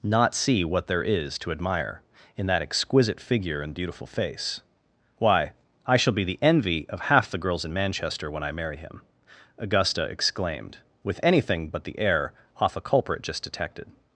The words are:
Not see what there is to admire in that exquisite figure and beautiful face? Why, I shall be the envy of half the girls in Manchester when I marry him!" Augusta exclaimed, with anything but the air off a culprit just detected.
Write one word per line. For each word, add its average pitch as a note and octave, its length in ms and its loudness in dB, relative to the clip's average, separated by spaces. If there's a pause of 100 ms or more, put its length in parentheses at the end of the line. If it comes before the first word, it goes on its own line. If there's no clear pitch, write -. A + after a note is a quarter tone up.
Not A2 300 4
see A2+ 300 2
what E2+ 240 0
there F2+ 160 0
is D#2+ 360 -2
to - 120 -6
admire E2 500 -4 (340)
in G2 120 -2
that F2+ 140 2
exquisite A2+ 580 2
figure F2 420 -2
and D2+ 120 -6
beautiful E2+ 340 -8
face? - 540 -6 (560)
Why, F#2 340 4 (340)
I B2+ 120 4
shall A#2+ 160 4
be G2 100 0
the F2+ 180 -4
envy G#2+ 480 4
of F#2 120 -8
half - 280 4
the - 80 -6
girls E2+ 280 -2
in D#2+ 80 -6
Manchester E2+ 580 -2
when D2+ 120 -6
I D2 80 -4
marry D#2+ 260 -6
him!" - 240 -14 (560)
Augusta G2 480 2
exclaimed, - 720 -4 (240)
with G2 180 -4
anything G#2 480 2
but D#2+ 140 -8
the - 160 -10
air E2 340 0 (240)
off - 180 0
a F#2+ 60 -4
culprit - 400 0
just - 220 -8
detected. - 460 -8 (260)